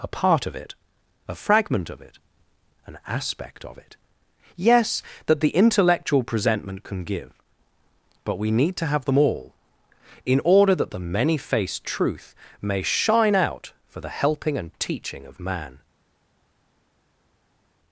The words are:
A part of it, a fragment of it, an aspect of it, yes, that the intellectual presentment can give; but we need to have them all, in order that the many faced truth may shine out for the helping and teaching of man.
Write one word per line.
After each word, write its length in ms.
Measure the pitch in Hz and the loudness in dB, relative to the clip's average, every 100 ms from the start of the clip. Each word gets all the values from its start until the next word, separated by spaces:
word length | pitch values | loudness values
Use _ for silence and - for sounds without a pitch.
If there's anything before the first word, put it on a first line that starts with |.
A 40 | - | -10
part 400 | - 190 160 - | -2 2 2 0
of 80 | |
it, 180 | 69 - - _ _ _ _ - | -8 -12 -16 _ _ _ _ -12
a 80 | |
fragment 540 | 90 - 214 214 117 82 | -8 2 2 4 -2 -2
of 100 | 69 | -12
it, 160 | 67 _ _ _ _ _ _ _ - | -16 _ _ _ _ _ _ _ -20
an 100 | 78 - | -16 -8
aspect 560 | 120 - - - - | -6 -6 -8 -12 -12
of 140 | - - | -16 -16
it, 180 | - - _ _ _ _ _ | -20 -20 _ _ _ _ _
yes, 480 | - 190 240 220 - - - - | 0 4 4 4 -6 -10 -12 0
that 140 | 156 | 2
the 100 | 151 | 2
intellectual 720 | - 226 - 180 175 - 139 | 4 4 6 4 2 2 0
presentment 600 | 120 113 110 110 85 95 | 2 0 2 0 -4 -10
can 200 | - 95 | -6 -6
give; 300 | 90 95 65 _ _ _ _ _ _ _ _ _ | -4 -4 -6 _ _ _ _ _ _ _ _ _
but 140 | - 95 | -6 -2
we 100 | 107 | 0
need 260 | 110 160 180 | 2 0 0
to 100 | 151 | -2
have 180 | 147 | -2
them 140 | 135 135 | 2 2
all, 340 | 147 76 64 _ _ _ _ _ - - | 2 0 -10 _ _ _ _ _ -20 -10
in 160 | - 131 | 0 2
order 300 | 165 196 196 | 6 6 6
that 160 | 170 127 | 2 0
the 100 | 95 | -4
many 380 | 87 95 139 156 | -2 0 0 0
faced 460 | - 117 95 - | 0 -2 -2 -6
truth 500 | - - 160 78 - _ - - | -10 -2 -2 -2 -14 _ -20 -10
may 180 | 104 98 | -4 -2
shine 540 | 90 - - 226 214 | -2 -2 2 2 2
out 380 | 202 131 67 - _ _ | 2 0 -4 -16 _ _
for 140 | - | -12
the 80 | 78 | -10
helping 480 | - 147 151 160 139 | -2 -2 0 -4 -4
and 220 | 85 _ | -6 _
teaching 480 | - 78 - 71 67 | -6 -6 -8 -12 -16
of 120 | 67 | -8
man. 420 | 90 90 71 65 _ _ _ _ _ _ _ _ _ _ _ _ _ _ _ _ _ _ _ _ _ | -6 -4 -6 -14 _ _ _ _ _ _ _ _ _ _ _ _ _ _ _ _ _ _ _ _ _